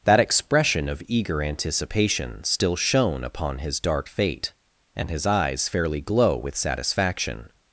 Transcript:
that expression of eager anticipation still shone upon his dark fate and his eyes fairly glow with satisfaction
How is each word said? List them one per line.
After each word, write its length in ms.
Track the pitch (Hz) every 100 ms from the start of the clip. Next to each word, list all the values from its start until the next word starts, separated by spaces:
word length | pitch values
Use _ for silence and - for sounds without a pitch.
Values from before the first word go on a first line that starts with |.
that 160 | - 107
expression 680 | 113 - - 147 151 85 71
of 140 | 73 -
eager 360 | 117 95 78
anticipation 1000 | 73 73 80 - 76 107 107 - 64 52
still 320 | - - 92
shone 480 | 87 - 131 113 69
upon 360 | 62 - 76 67
his 200 | 73 -
dark 300 | 87 73 -
fate 460 | - 98 62 - _ _ _ _
and 140 | - 73
his 160 | 78
eyes 420 | 98 104 73 65 -
fairly 320 | 90 82 76
glow 380 | - 107 113 64
with 180 | 67
satisfaction 920 | - 76 62 64 - 92 87 - 57 55 _ _